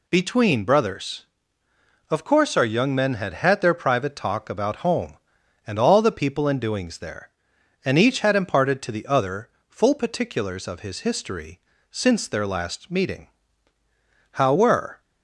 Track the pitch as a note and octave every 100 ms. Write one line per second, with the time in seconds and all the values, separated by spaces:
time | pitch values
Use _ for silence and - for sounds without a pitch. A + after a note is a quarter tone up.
0 | _ F3+ F#3 B3 A3+ B2 G2 C#3+ G#2+ G2
1 | - - _ _ _ _ _ _ _ _
2 | _ D#3+ - D4+ D4 F3 A#2+ A2 C#3 C3
3 | C3+ A#2 G2+ F2+ E3+ G3 F3 E3 C#3 B2
4 | C#3 - G#2 G#2 - G2 G#2 - F3+ D3+
5 | D#2+ - _ _ _ _ - G#2 B2+ G3+
6 | A3 A3 C#3 C#3 D3 C#3 A2+ G#2+ F2 -
7 | E2+ - - _ _ _ _ _ C#3 C#3+
8 | A#3+ B3 G#3 G3+ F3+ C#3+ C3+ C3+ - G#2+
9 | - C#3 F#2+ F#2+ - _ _ - A#3+ C#4+
10 | A#3 - A#3+ - G2 F#2 - F2 G2+ F2+
11 | A3+ A#3+ - F2+ D#2 F#2+ _ _ _ -
12 | B3 A#3 - G#2+ G2+ F#2 F2 - - F3+
13 | F#3 F2 D#2+ _ _ _ _ _ _ _
14 | _ _ _ - C3+ D3+ A#3 A#2 - -
15 | _ _